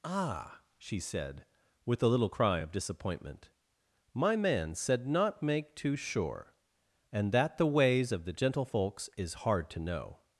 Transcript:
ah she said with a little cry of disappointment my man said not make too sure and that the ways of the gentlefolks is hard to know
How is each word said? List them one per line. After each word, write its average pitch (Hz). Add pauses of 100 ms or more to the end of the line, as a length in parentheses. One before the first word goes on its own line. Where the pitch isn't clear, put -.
ah 156 (160)
she -
said 71 (400)
with 120
a 123
little 117
cry 95
of 80
disappointment 90 (640)
my 190
man 117
said 123
not 185
make 151
too 143
sure 76 (560)
and 104
that 135
the 165
ways 131
of 87
the 90
gentlefolks 127
is -
hard 95
to -
know 80 (200)